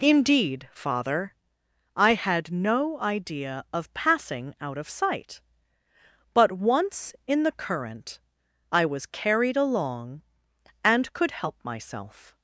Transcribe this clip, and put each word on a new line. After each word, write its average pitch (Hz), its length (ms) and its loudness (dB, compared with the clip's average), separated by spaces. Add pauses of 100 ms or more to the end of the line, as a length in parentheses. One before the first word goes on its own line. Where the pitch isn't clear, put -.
"Indeed, 269 720 4
father, 139 640 -2 (600)
I 220 200 6
had 170 360 -2
no 233 480 0
idea 151 720 -6
of 170 220 -6
passing 139 640 -2
out 143 200 -6
of 151 100 -12
sight, - 520 -4 (920)
but 226 180 8
once 240 640 0 (140)
in 294 160 2
the 311 80 2
current, 117 680 -6 (520)
I 170 140 4
was 143 200 -4
carried 240 520 0
along, 143 640 -2 (600)
and 240 300 2
could 330 200 0
help - 300 -8
myself. 110 720 -12 (100)